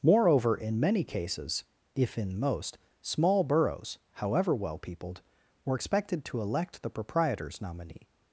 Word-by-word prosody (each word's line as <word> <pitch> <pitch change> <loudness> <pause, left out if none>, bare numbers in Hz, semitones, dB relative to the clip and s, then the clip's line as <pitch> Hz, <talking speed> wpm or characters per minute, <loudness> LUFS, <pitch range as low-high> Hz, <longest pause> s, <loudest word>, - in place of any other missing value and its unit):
Moreover 145 - +7
in 110 0 -2
many 185 - +3
cases, 85 - -3 0.3
if 130 -3 +1
in 95 -3 -3
most, 135 +1 -1 0.2
small 185 +4 +4
boroughs, 160 0 +1
however - - +2
well - - -4
peopled, 90 +1 -10 0.4
were 130 - +1
expected 190 +3 0
to 120 - -4
elect 165 - -3
the 115 - -4
proprietor's 130 +2 -1
nominee. 85 -4 -11
130 Hz, 135 wpm, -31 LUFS, 105-165 Hz, 0.4 s, Moreover